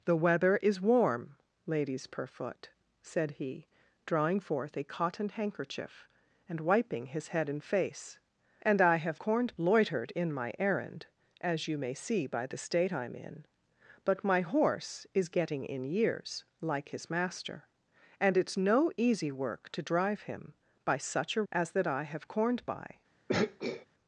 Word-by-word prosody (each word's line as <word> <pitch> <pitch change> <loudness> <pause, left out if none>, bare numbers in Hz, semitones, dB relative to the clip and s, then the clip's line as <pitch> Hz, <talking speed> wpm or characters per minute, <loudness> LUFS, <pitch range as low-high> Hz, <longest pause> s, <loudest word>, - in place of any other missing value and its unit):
"The 175 - +5
weather 175 +4 +5
is 205 -3 +2
warm, 190 - +4 0.3
ladies 145 -5 -2
per - - -6
foot - - -10 0.3
said 160 -4 -1
he, 150 +2 -8 0.4
drawing 165 +4 +3
forth 155 -5 -4
a 140 - -3
cotton 175 +7 -2
handkerchief, 205 -10 -6 0.4
and 165 -2 -5
wiping 175 - +2
his 155 +3 -6
head 160 -3 0
and 145 +1 -4
face," - - -2 0.5
and 210 -3 +5
I 170 -2 +9
have 165 -1 -3
corned 230 +2 0
loitered 210 +6 +4
in 175 -3 -1
my 120 -3 -4
errand, 190 -4 -1 0.4
as 165 -2 0
you 155 -1 -1
may 130 -3 -3
see 190 - -1
by 125 -1 -3
the - - -9
state 175 +2 +1
I'm 140 -9 -4
in; 150 0 -13 0.6
but 195 +1 +1
my 185 -2 +5
horse 285 - +1
is 190 -4 +2
getting 160 -6 -1
in 130 -2 -6
years, 195 +11 0 0.2
like 145 -3 -3
his - - -9
master, 175 +1 -3 0.5
and 195 -1 +5
it's 185 +2 +2
no 230 - +5
easy 215 -10 +2
work 130 -4 -5
to 175 - -4
drive 185 +6 +1
him - - -11 0.3
by - - +3
such - - -2
a 220 - +4
as 170 -1 0
that 190 -2 +2
I 165 - 0
have 155 0 -9
corned 230 +2 0
by." - - -8
170 Hz, 160 wpm, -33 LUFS, 150-195 Hz, 0.6 s, I